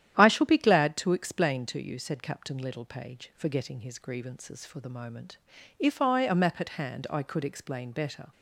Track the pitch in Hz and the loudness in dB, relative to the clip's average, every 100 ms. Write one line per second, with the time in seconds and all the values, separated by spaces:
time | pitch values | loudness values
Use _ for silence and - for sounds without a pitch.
0 | _ - 214 - 302 320 220 175 151 - | _ 8 8 8 4 6 8 6 6 0
1 | 190 180 - - 160 131 120 139 98 127 | 0 0 -2 0 0 0 -4 -8 -8 -10
2 | - 135 - - - 135 131 120 120 131 | -6 -8 -6 -8 -6 -8 -6 -8 -12 -12
3 | 123 123 - _ 165 135 - 131 123 120 | -12 -14 -18 _ -2 -2 -4 -10 -10 -12
4 | - 123 123 123 - - - 143 123 123 | -8 -8 -8 -12 -14 -14 -14 -12 -10 -10
5 | 120 117 180 - _ - - _ 285 - | -10 -12 -14 -20 _ -20 -20 _ 0 2
6 | 269 254 262 180 175 - 175 - 135 120 | 2 2 4 4 4 2 -8 -4 -6 -6
7 | 135 151 135 123 139 - - 127 123 120 | -4 -4 -2 -4 -4 -6 -8 -8 -6 -4
8 | 147 - - _ | -4 -6 -16 _